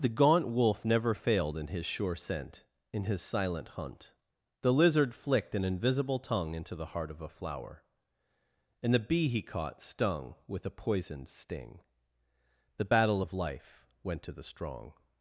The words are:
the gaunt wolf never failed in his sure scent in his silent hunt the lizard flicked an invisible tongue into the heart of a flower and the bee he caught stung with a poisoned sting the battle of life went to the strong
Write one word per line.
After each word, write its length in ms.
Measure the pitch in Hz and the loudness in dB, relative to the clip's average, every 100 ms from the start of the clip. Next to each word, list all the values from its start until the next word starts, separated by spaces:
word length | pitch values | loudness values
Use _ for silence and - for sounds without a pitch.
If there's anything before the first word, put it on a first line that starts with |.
the 80 | 127 | 0
gaunt 380 | 110 143 170 113 | 6 6 6 2
wolf 360 | 117 117 101 | 4 4 4
never 300 | 110 113 117 | 4 4 4
failed 420 | 107 - 104 78 | 0 2 4 2
in 120 | 78 73 | -2 -4
his 180 | 87 | -4
sure 300 | 82 - 98 | -4 -2 -2
scent 480 | 85 - 82 65 - _ _ _ | -2 -4 -6 -6 -14 _ _ _
in 120 | 107 | -4
his 180 | 95 95 | -2 -2
silent 560 | - 110 95 85 - - | -2 -2 -2 -2 -6 -8
hunt 380 | 71 - - _ _ _ _ _ | -10 -10 -20 _ _ _ _ _
the 120 | 127 | 2
lizard 400 | 131 170 151 135 | 6 6 6 2
flicked 400 | - - 127 - | -2 0 0 0
an 100 | 104 | 0
invisible 540 | 92 92 120 131 135 131 | 0 2 2 0 0 -4
tongue 380 | - 110 80 | 0 0 0
into 200 | 80 80 | -4 -6
the 220 | 80 78 85 | -8 -6 -6
heart 140 | 78 | -6
of 100 | 78 | -8
a 80 | 76 | -12
flower 540 | - 85 71 55 - _ _ _ _ _ _ _ _ _ _ | -8 -8 -8 -10 -16 _ _ _ _ _ _ _ _ _ _
and 140 | 117 | 2
the 120 | 120 107 | 2 2
bee 200 | 170 156 | 0 2
he 160 | 117 | 0
caught 360 | - 90 76 - | -2 -4 -4 -6
stung 540 | - - 107 80 62 - - | -16 -2 0 0 -6 -14 -8
with 180 | 95 | -6
a 60 | 95 | -6
poisoned 580 | - - 101 87 71 65 | -6 -2 -2 -2 -10 -12
sting 520 | - - 78 57 - _ _ _ _ _ _ _ _ _ - | -16 -10 -10 -10 -18 _ _ _ _ _ _ _ _ _ -8
the 140 | 98 | 2
battle 320 | 113 110 101 | 4 4 2
of 140 | 90 | 0
life 540 | 92 82 67 - - _ _ | -2 -4 -6 -14 -20 _ _
went 180 | 95 82 | -6 -6
to 80 | - | -8
the 100 | 73 | -12
strong 500 | - - 80 62 58 _ _ _ | -14 -10 -8 -8 -14 _ _ _